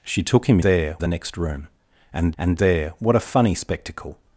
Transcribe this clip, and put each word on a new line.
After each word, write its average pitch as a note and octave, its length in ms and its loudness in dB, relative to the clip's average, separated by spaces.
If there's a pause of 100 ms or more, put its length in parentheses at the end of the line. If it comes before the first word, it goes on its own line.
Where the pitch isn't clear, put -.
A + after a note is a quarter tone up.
She - 200 -4
took - 240 2
him A2 140 6
there E2 360 2
the E2+ 120 -4
next E2+ 300 -6
room, D2+ 320 -6 (440)
and D#2+ 240 -2
and E2+ 200 0
there E2+ 400 2
what A2+ 180 2
a A2+ 40 4
funny A2+ 340 2
spectacle! - 640 -8 (180)